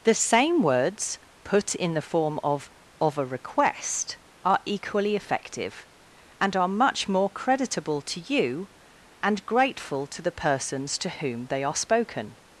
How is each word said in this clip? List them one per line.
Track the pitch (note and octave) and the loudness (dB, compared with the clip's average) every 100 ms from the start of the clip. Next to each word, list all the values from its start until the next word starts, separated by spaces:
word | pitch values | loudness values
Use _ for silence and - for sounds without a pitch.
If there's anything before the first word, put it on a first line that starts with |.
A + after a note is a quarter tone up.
The | - | 4
same | A3 - A#3 D4+ F4 | 2 4 4 6 4
words | E3+ B2+ D3 G#3 - - - - | 6 4 2 -2 -8 -8 -14 -20
put | - G3+ - | 0 0 0
in | - F3 | -2 0
the | D#3+ | -2
form | - E3+ D#3 D3+ | 0 0 0 0
of | D3 C#3+ - - - - | 0 -2 -4 -20 -20 -2
of | D#3 C#3+ | 0 0
a | |
request | C3 B2+ - - C#4 - - - - - - - | -4 -4 -4 2 2 0 -6 -4 -6 -10 -18 -4
are | F3+ G3 | 0 2
equally | - G3+ - G#3 G#3 | 0 -6 -2 -2 0
effective | G3+ - C3+ - - F#2+ - - - - - - - | -2 -2 -4 -4 -8 -8 -10 -20 -20 -20 -20 -20 -2
and | G3 | 0
are | F#3+ F3+ | 2 0
much | G3+ C4 - - | 2 2 2 0
more | F#3+ G3 | 0 0
creditable | - - C4 B3+ - D#3 D3 | -2 0 2 2 -2 -2 -4
to | - F3+ | -4 -10
you | E3 C#4 C3+ C#3 G3 - - - - - | -2 0 0 -2 -10 -16 -20 -20 -20 -4
and | G3 G3+ | -2 -2
grateful | - A#3 C4+ - - C#3 C#3+ | 0 2 2 0 -6 -4 -4
to | - | -4
the | E3+ | -6
persons | - D#3 C3+ - C#3 C#3 - | -2 0 0 -2 -6 -4 -4
to | F3+ | -6
whom | - C#3+ A#2 B2 | -4 -4 -4 -4
they | C3+ | -4
are | C#3 | -2
spoken. | D#3 - A3+ A3+ - G#2+ A2 - - | -4 0 0 0 -6 -10 -14 -20 -20